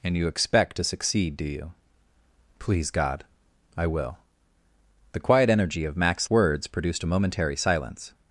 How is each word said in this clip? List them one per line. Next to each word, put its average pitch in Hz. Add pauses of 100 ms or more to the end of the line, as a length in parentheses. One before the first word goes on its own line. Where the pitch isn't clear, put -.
"And 87
you 85
expect -
to 110
succeed, 82
do 78
you?" 76 (840)
"Please 87
God, 71 (540)
I 85
will." 80 (960)
The -
quiet 131
energy 92
of 76
Mac's 87
words 90
produced 82
a 85
momentary 87
silence. 78 (160)